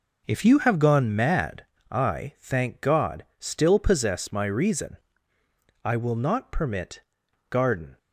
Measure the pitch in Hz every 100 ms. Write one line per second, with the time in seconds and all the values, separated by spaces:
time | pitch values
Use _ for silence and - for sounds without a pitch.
0 | _ _ - 110 214 285 254 180 151 143
1 | 120 104 123 175 76 - _ _ _ 117
2 | 127 73 143 _ - 131 123 - 131 156
3 | 98 65 - _ - - 160 208 - 170
4 | 113 90 - 104 101 104 202 185 - -
5 | _ _ _ _ _ _ _ _ 107 117
6 | 120 117 117 247 - - 151 98 85 -
7 | _ _ _ _ _ 123 127 95 73 65
8 | _